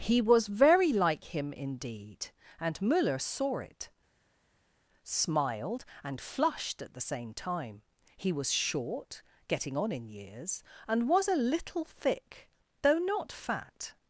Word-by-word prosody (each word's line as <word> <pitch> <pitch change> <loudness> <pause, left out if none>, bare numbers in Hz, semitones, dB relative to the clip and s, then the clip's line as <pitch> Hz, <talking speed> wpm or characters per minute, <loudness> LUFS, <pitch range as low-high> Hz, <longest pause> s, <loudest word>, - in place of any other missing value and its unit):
He 235 +2 +4
was 230 -1 +6
very 305 - +7
like 175 - +2
him 145 -3 -5
indeed, 120 -7 -8 0.3
and 165 -1 -2
Müller 210 - +2
saw 275 - -1
it, - - -11 1.1
smiled 155 - 0 0.2
and 135 -2 -7
flushed 315 +3 -1
at - - -11
the 125 - -13
same 120 -4 -5
time. 130 - -6 0.3
He 190 -1 -1
was 140 -6 -1
short, - - -1 0.2
getting 140 -1 -2
on 210 +8 0
in 115 -3 -6
years 105 - -7 0.2
and 235 +4 +1
was 385 +3 +5
a 345 -10 +3
little 325 +5 -1
thick, - - -4 0.3
though 295 +3 +6
not 400 +3 -2
fat. - - -6
180 Hz, 135 wpm, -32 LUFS, -, 1.1 s, very